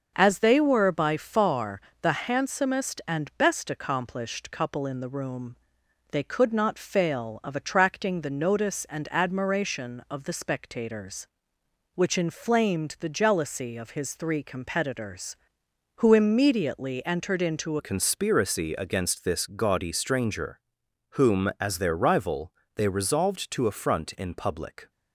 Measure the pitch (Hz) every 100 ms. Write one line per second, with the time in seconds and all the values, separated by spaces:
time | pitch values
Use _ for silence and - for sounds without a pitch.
0 | _ - 196 190 220 269 294 247 196 170
1 | 151 156 - 226 196 131 107 101 - _
2 | 170 143 - 247 269 - 269 262 262 -
3 | - 165 151 _ 277 - - 135 - 131
4 | 120 127 117 - - - 156 147 139 131
5 | 127 139 135 127 123 120 _ _ _ _
6 | _ 147 139 - 254 220 214 - - 202
7 | 170 131 113 110 - 139 - 196 185 -
8 | 196 180 143 139 170 202 208 - - 151
9 | 147 165 180 190 196 196 202 - 123 123
10 | - 143 143 165 - 143 - 123 113 110
11 | 95 - - _ _ _ _ _ _ -
12 | 175 - 170 - - 233 220 170 156 -
13 | 165 147 220 190 147 - 123 117 113 156
14 | 135 - 160 156 131 131 123 170 147 113
15 | 104 85 - - _ _ _ _ _ -
16 | 226 220 214 226 285 233 143 - 131 127
17 | - 175 - 185 175 156 165 151 - 92
18 | - - 208 170 98 - 80 76 92 98
19 | 90 - 92 82 - 101 107 92 87 -
20 | - 131 113 82 76 - _ _ _ _
21 | _ - 127 95 98 - 101 90 92 82
22 | 131 180 90 71 76 _ _ - 104 95
23 | 98 147 190 190 - - 117 - 147 98
24 | 78 - 92 85 104 82 65 - - _
25 | _